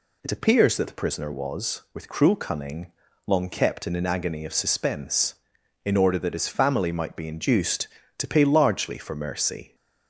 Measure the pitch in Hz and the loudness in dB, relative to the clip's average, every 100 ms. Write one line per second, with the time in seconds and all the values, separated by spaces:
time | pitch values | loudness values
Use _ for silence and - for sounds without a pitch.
0 | _ _ - - - 247 143 - 87 - | _ _ -8 0 4 6 6 4 -2 -2
1 | 82 - 76 69 69 76 113 - _ - | -2 -2 -6 -4 -4 -4 -6 -8 _ -14
2 | - - 147 208 - 76 71 76 90 _ | -10 4 4 4 -2 -4 -4 -8 -10 _
3 | _ _ - 95 92 - 120 - - 87 | _ _ 0 0 0 0 0 0 -4 0
4 | 90 90 85 78 78 - - - 143 90 | 0 0 -2 -4 -4 -4 -2 -2 -2 -4
5 | 69 - - - _ _ _ _ 101 98 | -4 -4 -4 -6 _ _ _ _ 0 4
6 | 95 90 90 85 - - 135 131 87 85 | 4 2 -2 -4 -6 0 2 2 0 -2
7 | 82 - 80 80 - 113 85 - - - | -4 -6 -8 -4 2 2 2 -4 -6 -12
8 | _ - - 156 143 151 131 87 - - | _ -10 0 2 4 4 2 0 -6 -8
9 | - 73 73 - - 52 - _ _ _ | -8 -6 -6 -4 -4 -6 -14 _ _ _